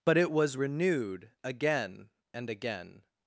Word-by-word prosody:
But 165 -1 +7
it 175 -1 +6
was 155 -3 +3
renewed 135 - 0
again 130 -6 -1 0.2
and 120 0 -7
again. 105 -4 -6
130 Hz, 130 wpm, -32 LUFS, 110-155 Hz, 0.2 s, But